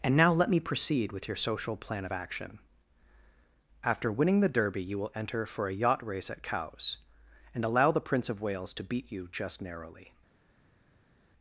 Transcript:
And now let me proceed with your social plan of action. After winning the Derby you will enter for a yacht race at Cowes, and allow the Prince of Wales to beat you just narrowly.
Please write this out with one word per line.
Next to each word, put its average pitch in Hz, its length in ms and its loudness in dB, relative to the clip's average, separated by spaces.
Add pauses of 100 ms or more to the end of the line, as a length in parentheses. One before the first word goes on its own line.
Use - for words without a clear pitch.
And 131 140 4
now 170 160 8
let 165 160 4
me 170 100 4
proceed 131 520 0
with 98 180 -8
your 101 80 -2
social 110 400 -2
plan 98 300 -6
of 95 100 -4
action. 92 480 -8 (1200)
After 117 280 0
winning 170 300 4
the 190 80 4
Derby 104 340 2
you 98 140 -4
will 101 180 -4
enter 110 300 -4
for 101 220 -4
a 95 60 -2
yacht 120 320 2
race 95 240 -4
at - 140 -10
Cowes, - 540 -4 (560)
and 117 100 -2
allow 123 280 6
the 156 100 2
Prince 127 260 0
of 104 140 -4
Wales 98 320 -4
to 98 100 -8
beat 120 280 -6
you 92 200 -6
just 98 300 -4
narrowly. 85 540 -12 (1200)